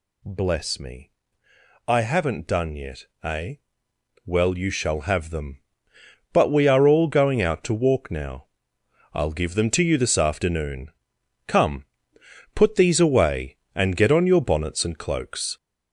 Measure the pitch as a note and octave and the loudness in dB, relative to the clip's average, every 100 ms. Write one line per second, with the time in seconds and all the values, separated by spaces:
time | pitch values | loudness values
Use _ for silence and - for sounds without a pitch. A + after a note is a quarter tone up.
0 | _ _ A2 F#2+ F#2 D#2+ - - C2+ B1 | _ _ -14 -4 -2 -2 -4 -10 -12 -16
1 | - _ _ _ _ _ _ _ - A#2+ | -20 _ _ _ _ _ _ _ -2 0
2 | A2 E3+ D3+ F2+ D#2 F2+ E2 D2 C2+ C2+ | 0 -2 -2 -6 -4 -4 -2 -8 -12 -14
3 | - _ D#2+ D#2 F2+ C#3+ _ _ _ _ | -20 _ -8 -6 -8 -12 _ _ _ _
4 | _ _ - F2 F2+ F#2 F#2+ - D#2+ D#2 | _ _ -2 0 0 0 -4 -4 -4 -4
5 | F2 F#2+ D#2+ E2 D2 C#2 _ _ _ _ | -2 -2 -2 -8 -10 -14 _ _ _ _
6 | - _ _ F3 B2+ D3 C#3+ C3+ C#3+ D#3 | -20 _ _ 2 2 2 4 4 6 4
7 | E3 D3 C#3 B2+ E2+ D#2+ - A2 C3 C3 | 2 2 2 0 0 -2 -4 0 0 0
8 | - D#2+ C#2 C2+ _ _ _ _ _ _ | -4 -8 -8 -12 _ _ _ _ _ _
9 | _ - D#2 D2+ F2 F#2+ A2 - E3+ D3+ | _ -4 -4 -2 -2 0 0 0 2 2
10 | B2 - D#2 - F#2 E2 D2 C2+ C#2+ _ | 0 2 0 0 -4 -4 -6 -10 -14 _
11 | _ _ _ _ - G3+ G2 C#2 - _ | _ _ _ _ 0 2 2 -2 -14 _
12 | _ _ - - _ - A3 - F3+ D#3+ | _ _ -20 -20 _ 2 2 4 4 4
13 | E3 B2+ D#2+ C2+ C2+ _ _ - F#2+ F#2 | 4 4 2 0 -8 _ _ -2 0 2
14 | G#2 D#3+ F#3 F3+ B2+ D#2 D#2 - F2 D#2+ | 4 4 4 2 2 0 0 -4 -6 -6
15 | - C2+ B1+ - - - _ _ _ | -6 -6 -6 -10 -10 -10 _ _ _